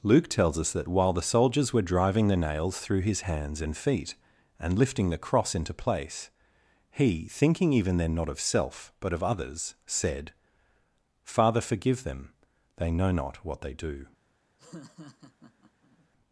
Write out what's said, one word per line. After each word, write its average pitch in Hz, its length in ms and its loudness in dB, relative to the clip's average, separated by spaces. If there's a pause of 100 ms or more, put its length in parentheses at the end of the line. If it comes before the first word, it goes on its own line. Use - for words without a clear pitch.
Luke 120 260 6
tells 82 280 2
us 82 160 -2
that 78 140 -4
while 92 260 4
the 85 80 2
soldiers 123 520 2
were 113 100 4
driving 95 440 4
the 98 100 4
nails 80 420 -2
through 98 220 0
His 95 200 0
hands 76 400 -4
and 78 160 -4
feet 113 380 -2 (440)
and 87 200 0
lifting 113 320 2
the 80 60 -2
cross - 360 -2
into 85 220 -4
place, - 560 -6 (580)
He, 95 360 0
thinking 160 500 2
even 92 240 2
then 82 160 0
not 80 160 -2
of 69 100 -10
self, - 640 -4
but 92 100 -4
of 82 100 -4
others, 82 540 -6 (100)
said, 71 460 -4 (920)
"Father, 113 380 2
forgive 123 440 -2
them, 69 280 -10 (460)
they 85 120 -2
know 92 220 2
not 69 320 -4
what 73 160 -8
they 67 140 -10
do." 71 340 -10 (2250)